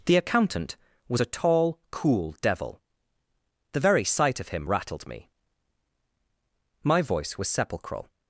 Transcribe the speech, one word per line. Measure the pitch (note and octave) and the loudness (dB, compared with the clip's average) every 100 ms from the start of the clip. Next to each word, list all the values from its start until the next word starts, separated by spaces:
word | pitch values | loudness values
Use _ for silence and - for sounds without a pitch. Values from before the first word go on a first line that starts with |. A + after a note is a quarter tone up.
The | - | 4
accountant | F3 - G2+ G2+ - E2 - _ _ _ | 2 4 2 2 0 -6 -12 _ _ _
was | B2 | 0
a | A#2+ | 0
tall, | - F3 E3 E3 D#3+ _ | 2 4 4 2 -2 _
cool | - D#3 A2+ D#2+ D#2+ | -2 2 2 0 -2
devil. | A2 F2+ A#1 - _ _ _ _ _ _ _ _ _ | -2 0 -6 -10 _ _ _ _ _ _ _ _ _
The | C#3+ | 0
very | F#3 F3+ | 2 2
sight | G2 - D3 B2 | 2 0 0 0
of | F#2 | -6
him | F2 D2+ | -6 -2
rattled | G2 - D2 - | -2 -2 -12 -10
me. | A#1 - _ _ _ _ _ _ _ _ _ _ _ _ _ _ _ | -14 -16 _ _ _ _ _ _ _ _ _ _ _ _ _ _ _
My | C#3+ E3+ | 0 0
voice | C#3+ E2+ D2 - | 2 -2 -2 -8
was | F#2+ | -6
sepulchral. | - A#2 E2+ - - - _ | -4 -4 -6 -8 -10 -12 _